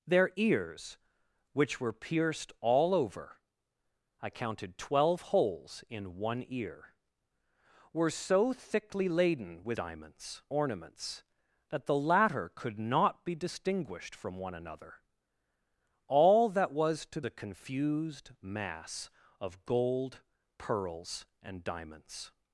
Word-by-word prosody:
Their 180 +2 +6
ears, 210 0 0 0.6
which 145 -1 +2
were 115 -3 -2
pierced 160 +7 -1
all 135 - +5
over 105 - -2 0.9
I - - -4
counted 105 -6 -7
twelve 155 +5 +3
holes - - 0
in 100 -6 -10
one 115 +6 -3
ear 125 -3 -8 1.0
were 160 0 +2
so 200 - +3
thickly 210 -5 -2
laden 165 - +1
with 115 0 -3
diamonds 80 -6 -9
ornaments, 130 - -3 0.5
that - - -5
the 145 - +3
latter 175 +9 +4
could 115 -5 -8
not 120 +8 +3
be 175 - -4
distinguished 180 +2 -4
from 90 - -9
one 95 -1 -7
another; 80 -2 -14 1.0
all 195 - +8
that 190 -6 +1
was 155 +1 +1
to 160 - -8
a - - -3
confused 145 - -4
mass 95 -4 -7 0.3
of 95 0 -10
gold, 125 0 0 0.4
pearls, 85 +1 -4 0.2
and 95 -2 -12
diamonds. 80 -4 -9
130 Hz, 115 wpm, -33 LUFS, -, 1.0 s, all